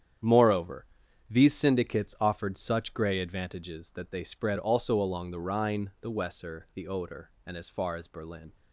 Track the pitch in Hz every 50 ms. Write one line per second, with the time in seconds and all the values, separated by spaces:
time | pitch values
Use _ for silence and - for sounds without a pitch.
0 | _ _ _ _ 113 113 117 120 120 110 101 90 85 - 69 67 - _ - _
1 | _ _ _ _ _ - 107 123 139 147 - - - 147 131 123 117 - - 107
2 | 101 - - - 110 107 104 - 110 101 92 - - - 113 113 - - - -
3 | 110 101 95 92 92 85 90 92 92 90 - 90 82 90 82 80 82 - _ -
4 | 90 - - 90 - - - _ - 107 101 101 - 107 117 120 - - 120 104
5 | 101 92 90 87 90 87 87 85 85 92 98 107 107 107 104 104 104 101 _ _
6 | - 117 110 104 92 87 - - - 85 80 80 - _ _ 101 85 82 95 95
7 | 87 85 - - - _ _ _ _ 92 87 85 87 - _ - 92 87 85 85
8 | 85 - - 82 80 82 85 80 80 78 - _ _ _